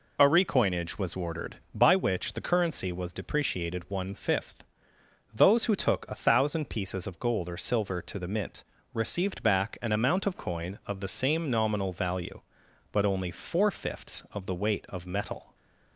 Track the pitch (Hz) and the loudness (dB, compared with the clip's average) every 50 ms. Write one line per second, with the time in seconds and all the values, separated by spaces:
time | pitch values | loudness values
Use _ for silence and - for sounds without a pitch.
0 | _ _ _ - 143 143 151 175 190 - - 135 107 95 90 87 85 82 - - | _ _ _ 4 4 6 6 4 2 4 4 4 4 4 2 0 -2 -4 -2 -4
1 | 98 87 - 92 87 85 82 85 87 85 - - - _ - 101 113 147 185 190 | -4 -2 -2 -2 -2 -2 -4 -4 -6 -8 -10 -14 -20 _ 2 4 4 4 4 4
2 | 147 104 92 92 - - - - - - 175 180 175 165 - - - 92 87 90 | 2 0 0 0 -4 -6 -8 -8 -2 0 2 2 2 0 -2 -2 -2 -2 -2 -2
3 | 90 85 - - 95 - - 151 147 - - 92 85 85 85 90 - - 101 95 | -4 -4 -4 -8 -8 -2 -2 -2 -2 -2 -4 -2 -4 -2 -4 -4 -6 -4 -4 -4
4 | 92 95 98 - - - 156 - - - - _ - _ _ _ _ _ _ _ | -4 -4 -6 -6 -2 -2 -2 -2 -2 -8 -20 _ -20 _ _ _ _ _ _ _
5 | _ _ _ _ _ _ - 110 143 185 220 240 - - 214 - - - 98 - | _ _ _ _ _ _ 4 6 6 8 8 4 4 0 0 2 2 2 2 0
6 | - - - - - - 117 123 139 147 - 160 151 - - 107 95 - - 95 | -2 -10 -12 0 2 4 4 4 2 2 0 -4 -4 -2 -4 -4 -4 -2 -4 -4
7 | 87 98 90 _ - 120 120 101 85 87 87 87 - - 123 117 104 - 92 90 | -4 -4 -8 _ -2 -2 0 0 -2 -4 -4 -2 0 0 2 0 0 0 -4 -4
8 | - - - 95 90 87 104 110 92 - - - - _ _ _ _ _ - 117 | -4 -6 -6 -6 -4 -2 -2 -2 -2 -4 -8 -16 -20 _ _ _ _ _ -4 0
9 | 110 - - 170 185 202 - - - 110 98 95 98 101 - - - 113 107 107 | 2 2 2 2 2 -2 -2 0 2 4 4 4 2 -2 -6 -6 -2 0 0 2
10 | 117 131 165 196 - 190 180 - - 101 87 82 85 87 98 - _ - 101 98 | 2 2 0 0 0 -2 -4 -2 -4 -4 -2 -2 -4 -4 -6 -8 _ -6 -4 -4
11 | 98 95 - - - 135 156 165 170 147 120 113 110 107 107 104 98 95 90 - | -4 -4 -2 0 0 0 0 0 0 0 0 2 2 2 2 0 0 -2 -2 -2
12 | 95 90 90 92 87 - - - _ _ _ _ _ _ _ _ _ _ - 104 | -2 -2 0 -2 -4 -6 -10 -12 _ _ _ _ _ _ _ _ _ _ 0 2
13 | 101 101 98 95 92 87 87 - - - - 175 208 208 - - - - - - | 2 4 2 0 -2 -4 -6 -8 -10 -4 0 2 2 2 0 -2 -6 -6 -6 -6
14 | - - - - - - - 104 95 98 92 90 101 110 104 87 - - - 90 | -8 -8 -8 -8 -8 -6 -10 -6 -4 -4 -2 0 0 0 0 0 -4 -8 -8 -8
15 | 87 90 87 101 101 - - - - - _ _ _ _ _ _ _ _ _ | -6 -4 -4 -4 -4 -4 -8 -10 -10 -18 _ _ _ _ _ _ _ _ _